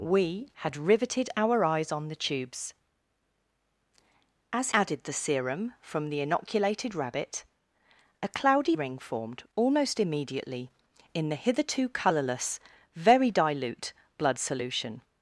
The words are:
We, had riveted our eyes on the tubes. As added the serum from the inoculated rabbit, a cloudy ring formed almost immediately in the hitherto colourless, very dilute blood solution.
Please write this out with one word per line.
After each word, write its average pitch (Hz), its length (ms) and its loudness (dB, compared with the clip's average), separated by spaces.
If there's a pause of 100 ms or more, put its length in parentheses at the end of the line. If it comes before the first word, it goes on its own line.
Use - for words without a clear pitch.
We, 190 480 0 (140)
had 147 140 -4
riveted 220 580 2
our 220 300 2
eyes 160 260 0
on 151 160 -4
the 156 80 -8
tubes. - 580 -6 (1800)
As 247 200 -2
added 190 320 2
the 147 80 -6
serum 147 680 -2
from 151 300 -4
the 147 120 -2
inoculated 202 760 0
rabbit, 139 500 -4 (800)
a 202 60 -4
cloudy 277 460 2
ring 135 280 -2
formed 113 420 -6 (140)
almost 269 440 2
immediately 135 680 -2 (420)
in 156 180 -2
the 151 60 0
hitherto 254 540 0
colourless, 143 720 0 (340)
very 240 380 6
dilute 147 640 0 (260)
blood 135 180 2
solution. 123 640 -4 (200)